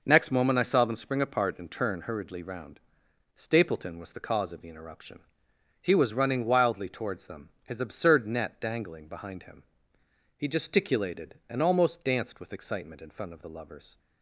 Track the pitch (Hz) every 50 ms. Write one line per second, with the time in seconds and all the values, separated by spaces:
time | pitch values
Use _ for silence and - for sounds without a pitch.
0 | _ - 147 160 - - 135 127 127 131 127 127 117 - - 127 120 110 113 107
1 | - _ 135 139 139 139 - 110 101 95 - - 87 85 - - 131 113 95 87
2 | - - 113 107 92 82 90 90 85 92 92 87 76 73 73 - _ _ _ _
3 | _ _ _ _ _ _ _ - - - - 165 175 - 120 - - 95 82 85
4 | 82 - - - - - 113 107 98 85 87 - - 82 80 80 80 82 80 _
5 | - - - - _ _ _ _ _ _ _ _ _ _ _ _ - - 196 185
6 | 139 110 107 123 135 135 131 127 117 113 123 127 123 120 110 101 101 92 - -
7 | 113 104 95 87 - - 85 73 71 - _ _ _ - 123 110 127 107 - -
8 | - 170 156 139 110 107 117 123 110 - - _ - 113 113 117 107 87 80 80
9 | 78 80 92 85 - 98 95 90 - 82 78 73 _ _ _ _ _ _ _ _
10 | _ _ _ _ _ _ _ _ 147 139 143 160 - - - 196 196 - 135 110
11 | 101 92 82 - 80 - - - _ - 117 123 156 175 185 180 175 160 - -
12 | _ 139 127 123 104 - - - 90 - 104 - - - 110 95 85 80 80 73
13 | 80 78 - - 104 87 85 78 - 82 80 80 80 78 78 71 - - - _
14 | _ _ _ _